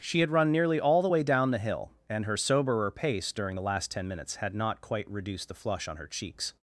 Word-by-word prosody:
She 170 - +2
had 165 -2 +3
run 160 -1 +5
nearly 165 0 +4
all 155 +5 +6
the 190 - +2
way 165 -4 +3
down 130 -2 +4
the 120 - +1
hill, 105 0 -4 0.2
and 110 0 -2
her 105 -1 -1
soberer 125 -4 +3
pace 100 -1 -2
during 95 -3 -4
the 95 - -6
last 100 -1 -1
ten 95 -2 -5
minutes 95 -3 -7
had 100 -1 -4
not 110 +1 -2
quite 110 -4 -4
reduced 100 -2 -7
the - - -11
flush - - -4
on - - -8
her - - -11
cheeks. - - -5
110 Hz, 250 wpm, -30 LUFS, 100-150 Hz, 0.2 s, all